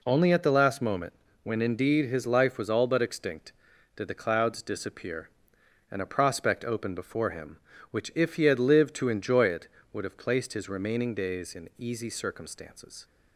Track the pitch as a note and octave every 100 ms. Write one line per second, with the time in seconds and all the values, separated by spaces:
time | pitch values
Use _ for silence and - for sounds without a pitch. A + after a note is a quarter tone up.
0 | - C#3 F3+ F3 D#3+ C#3 C#3 - A#2 F#2+
1 | E2+ _ _ _ - A2+ A#2 A#2 C3+ D3+
2 | C3 B2+ A#2+ B2 C3 - G2+ A2 B2 B2+
3 | A#2 - G2 D#2+ - _ _ _ _ -
4 | G2 G2 - A2 A#2 - - G2 G#2 -
5 | F#2+ E2 - _ _ _ _ _ _ G#2
6 | F#2 - C#3 - A#2 F#2+ - A2 G2+ F2+
7 | - A2+ G#2+ E2 D2+ D#2 _ - - A2
8 | - D#3+ E3 - D3+ B2+ B2 D3+ D3 -
9 | B2+ G#2 F#2+ B2 G#2+ E2+ - _ _ A2
10 | F#2+ - - B2+ B2+ A2 G2 G2 G2+ A#2
11 | A#2+ G#2 F#2 F#2 F2 F2 E2 - A#2+ A#2
12 | A#2 - G2+ - D#2+ - D#2+ - - -
13 | - _ _